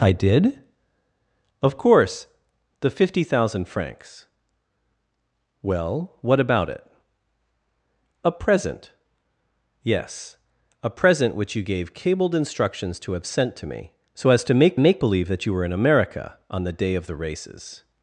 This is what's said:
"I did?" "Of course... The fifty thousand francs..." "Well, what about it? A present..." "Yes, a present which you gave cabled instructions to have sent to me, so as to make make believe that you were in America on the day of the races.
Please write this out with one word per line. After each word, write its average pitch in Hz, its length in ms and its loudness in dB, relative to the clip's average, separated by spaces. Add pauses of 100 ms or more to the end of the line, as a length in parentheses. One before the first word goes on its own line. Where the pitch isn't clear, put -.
"I 98 120 4
did?" 131 500 2 (960)
"Of 139 160 0
course... - 480 4 (540)
The 143 100 0
fifty 180 340 0
thousand 110 420 0
francs..." - 600 -10 (1400)
"Well, 95 600 -4
what 131 180 2
about 120 300 2
it? - 140 -12 (1400)
A 175 80 2
present..." - 600 -2 (920)
"Yes, - 540 -4 (440)
a 117 80 -4
present 147 460 2
which 104 200 -6
you 110 60 -4
gave 90 320 -4
cabled 185 400 -2
instructions 107 680 -4
to - 100 -8
have 87 160 -6
sent 123 300 -2
to 85 100 -12
me, 58 240 -12 (240)
so - 160 2
as 123 140 4
to 127 100 2
make 156 240 6
make 170 200 4
believe 95 280 0
that 92 180 -4
you 107 60 -2
were 92 140 -2
in 87 80 -4
America 113 640 0 (120)
on 92 140 -4
the 87 140 -6
day 92 180 0
of 85 120 -4
the 82 80 -8
races. - 680 -12 (180)